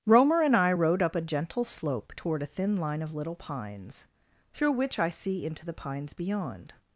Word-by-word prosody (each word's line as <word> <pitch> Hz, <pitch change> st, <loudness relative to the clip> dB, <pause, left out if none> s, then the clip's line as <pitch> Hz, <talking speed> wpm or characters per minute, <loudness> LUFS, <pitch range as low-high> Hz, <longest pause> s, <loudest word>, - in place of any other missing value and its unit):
Romer 265 Hz, +9 st, +8 dB
and 290 Hz, -6 st, +6 dB
I 180 Hz, -4 st, +5 dB
rode 175 Hz, +1 st, +3 dB
up 165 Hz, -2 st, +2 dB
a 170 Hz, -, +1 dB
gentle 165 Hz, +8 st, -2 dB
slope 145 Hz, -, -5 dB
toward 160 Hz, -4 st, -3 dB
a -, -, -3 dB
thin 190 Hz, +8 st, -1 dB
line 155 Hz, -3 st, -2 dB
of 155 Hz, 0 st, -6 dB
little 150 Hz, +3 st, -5 dB
pines, 110 Hz, -, -10 dB, 0.5 s
through 295 Hz, 0 st, +2 dB
which 265 Hz, 0 st, -1 dB
I 165 Hz, 0 st, +2 dB
see 190 Hz, +1 st, -4 dB
into 160 Hz, 0 st, -6 dB
the 170 Hz, -, -6 dB
pines 140 Hz, -1 st, -7 dB
beyond. 180 Hz, -, -5 dB
165 Hz, 200 wpm, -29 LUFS, 150-200 Hz, 0.5 s, Romer